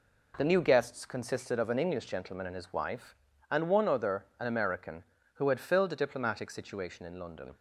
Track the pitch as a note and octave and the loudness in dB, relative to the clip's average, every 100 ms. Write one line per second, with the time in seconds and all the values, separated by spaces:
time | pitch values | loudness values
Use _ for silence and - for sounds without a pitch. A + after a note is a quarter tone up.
0 | _ _ _ - C#3+ F#3 D3 B2 - - | _ _ _ -2 4 4 8 6 6 -12
1 | - B2+ A#2 B2+ - A#2 A2 A#2+ F3 C3 | -10 -8 -4 -4 0 0 2 0 0 -2
2 | - F#2+ F2+ F#2 F#2 F#2 E2+ E2 D#2 A#2+ | -2 -6 -6 -8 -8 -8 -6 -4 -4 -6
3 | - _ _ _ _ D3 E3 G3+ G#3 C3 | -12 _ _ _ _ -2 4 2 4 2
4 | G#2 G2 - _ A#2+ A#2 G2+ F2+ - D#2+ | 2 -2 -6 _ -2 0 0 0 -6 -14
5 | - _ _ - C#3 B2+ - F#3 F#3+ D3 | -16 _ _ -2 0 0 2 2 2 -2
6 | C#3 C#3 A#2+ G#2 G#2 - - G2+ F2+ - | -4 -2 -2 -4 -8 -10 -10 -8 -8 -8
7 | E2+ F2+ F2 D#2 C2 C#2 | -12 -10 -12 -12 -14 -14